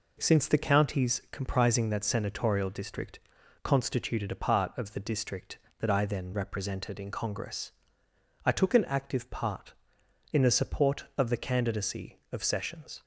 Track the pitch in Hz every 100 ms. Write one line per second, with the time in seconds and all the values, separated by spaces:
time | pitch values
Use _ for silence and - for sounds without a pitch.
0 | _ - - 160 - 151 - 147 151 143
1 | 123 - _ - 131 127 120 117 113 104
2 | - 117 104 - 113 101 95 98 98 -
3 | - - _ _ _ _ - 139 - 123
4 | - 113 101 - - 107 92 - 104 -
5 | 104 107 - 95 _ - _ _ 110 101
6 | 104 101 92 101 95 104 95 95 - 98
7 | 98 - 110 101 98 - - _ _ _
8 | _ _ _ _ - - 185 240 - 139
9 | - 127 - - 113 95 - - _ _
10 | _ _ _ 151 127 - 139 - 139 139
11 | - - 117 120 - 127 120 107 95 -
12 | 98 - _ 117 - 98 - 165 143 -